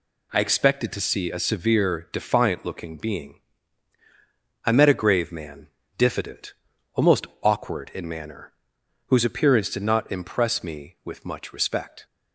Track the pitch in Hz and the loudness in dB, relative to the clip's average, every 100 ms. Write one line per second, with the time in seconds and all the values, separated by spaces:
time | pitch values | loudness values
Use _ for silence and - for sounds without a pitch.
0 | _ _ _ 107 104 - 135 - 107 - | _ _ _ -2 0 2 2 2 -6 -4
1 | - 101 87 90 - 101 101 110 98 82 | -4 -2 -2 -4 -4 -2 2 2 2 -2
2 | - - - 123 117 90 87 - 82 80 | -6 -8 0 2 2 0 -6 -8 -12 -8
3 | 110 95 71 - _ _ _ _ _ _ | -6 -6 -8 -20 _ _ _ _ _ _
4 | _ _ _ _ _ _ - 117 147 139 | _ _ _ _ _ _ 2 6 6 6
5 | 107 95 82 85 73 73 76 _ _ - | 4 2 0 -8 -10 -16 -20 _ _ 0
6 | 123 - - - - _ _ _ _ - | 2 2 -6 -12 -18 _ _ _ _ 2
7 | 160 143 - _ 104 104 - 78 - 98 | 4 4 0 _ 0 0 -4 -10 -8 -8
8 | 85 80 76 76 - _ _ _ _ _ | -6 -8 -8 -14 -20 _ _ _ _ _
9 | _ 123 117 - 147 123 98 - 104 110 | _ 2 2 2 4 4 2 -4 0 0
10 | - 92 87 - 117 - 85 76 73 _ | 0 -6 -4 -2 0 0 -6 -8 -12 _
11 | - 78 92 76 - 69 - 107 - - | -12 -10 -8 -8 -10 -6 -4 -4 -6 -18
12 | - _ _ | -20 _ _